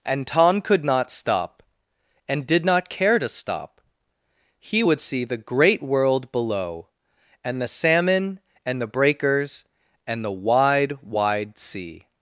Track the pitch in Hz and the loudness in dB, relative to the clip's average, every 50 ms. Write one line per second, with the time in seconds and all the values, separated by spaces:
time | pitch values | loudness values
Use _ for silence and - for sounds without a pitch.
0 | _ - 135 139 131 - - 165 165 175 185 202 - - 208 175 147 147 131 131 | _ -2 -4 -2 -4 0 2 4 4 4 4 0 2 2 0 2 2 0 0 0
1 | 123 - - - - 113 107 92 87 - _ _ _ _ _ _ _ _ _ _ | 0 -2 -6 -6 -2 -2 -2 -2 -2 -6 _ _ _ _ _ _ _ _ _ _
2 | _ _ _ _ _ - 139 147 135 123 160 170 160 185 180 180 180 - - - | _ _ _ _ _ -6 -6 -4 0 0 0 0 2 2 0 0 -2 -6 -6 0
3 | 190 202 233 202 143 113 - - - - 92 78 73 - _ _ _ _ _ _ | 2 2 2 2 0 -4 -6 -6 -4 -6 -6 -8 -8 -14 _ _ _ _ _ _
4 | _ _ _ _ _ _ _ _ _ _ _ _ - - - 220 233 180 156 143 | _ _ _ _ _ _ _ _ _ _ _ _ -10 -2 0 2 4 4 2 2
5 | - - 139 127 123 113 123 117 107 - 123 131 151 185 220 - 147 135 135 135 | 0 -4 -2 -4 -4 -4 -6 -8 -6 -4 2 4 4 4 4 0 -2 -2 0 2
6 | 135 135 131 131 127 - - 123 117 113 104 98 92 87 85 82 82 _ _ _ | 2 2 2 0 -2 -4 -4 -2 -2 0 -2 -2 -2 -6 -8 -10 -14 _ _ _
7 | _ _ _ _ _ _ _ _ - 127 127 127 123 120 - - - 160 160 170 | _ _ _ _ _ _ _ _ -8 -8 -4 -4 -4 -2 -2 0 2 4 4 4
8 | 175 185 185 190 190 196 190 185 _ _ _ _ _ 127 127 127 120 107 - 127 | 4 2 2 2 0 -4 -8 -10 _ _ _ _ _ -4 -4 -4 -4 -4 0 2
9 | 139 147 147 147 147 139 139 139 143 143 - - - _ _ _ _ _ _ _ | 2 2 2 2 0 0 0 0 -2 -4 -8 -10 -12 _ _ _ _ _ _ _
10 | _ - 117 117 110 104 98 95 95 110 120 127 135 139 143 139 143 139 143 135 | _ -8 -6 -4 -4 -6 -6 -4 0 2 4 4 4 4 4 2 0 0 -4 -12
11 | - 101 107 104 104 104 104 104 104 107 107 - - - - 101 90 85 80 87 | -10 -6 -2 0 2 2 0 0 -4 -6 -8 -6 -6 -6 -6 -8 -10 -10 -14 -16
12 | _ _ _ _ | _ _ _ _